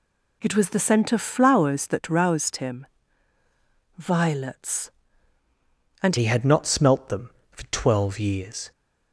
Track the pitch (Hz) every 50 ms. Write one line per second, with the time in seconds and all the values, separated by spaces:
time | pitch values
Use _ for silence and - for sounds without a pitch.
0 | _ _ _ _ _ _ _ _ - 220 185 214 202 - - 202 - - 220 214
1 | 208 - 240 214 - - - - 254 269 269 214 156 143 139 139 - - - -
2 | - - 160 170 180 180 165 151 - - - - 135 131 123 127 135 _ _ _
3 | _ _ _ _ _ _ _ _ _ _ _ _ _ _ _ _ _ _ _ -
4 | 156 - 180 170 170 165 151 139 131 131 - _ - - - - - - _ _
5 | _ _ _ _ _ _ _ _ _ _ _ _ _ _ _ _ _ _ _ _
6 | - 190 175 120 117 110 120 120 117 135 147 160 - - - - 151 131 135 -
7 | - - - 95 123 - _ _ _ _ _ - - _ - - - 131 110 101
8 | 101 98 98 110 107 101 98 95 92 101 - - - - _ _ _ _ _ _
9 | _ _